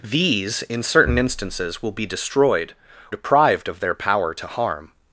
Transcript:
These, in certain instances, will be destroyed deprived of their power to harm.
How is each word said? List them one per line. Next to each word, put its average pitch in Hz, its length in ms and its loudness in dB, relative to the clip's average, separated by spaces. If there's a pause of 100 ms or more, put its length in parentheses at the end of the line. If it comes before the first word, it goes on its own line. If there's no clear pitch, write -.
These, 113 600 -2
in 117 180 -6
certain 123 380 2
instances, 95 640 -4
will 110 80 -4
be 104 160 -6
destroyed 92 680 2 (360)
deprived 139 580 2
of 87 120 -8
their 90 160 -2
power 98 400 0
to 90 140 -10
harm. 80 440 -4 (220)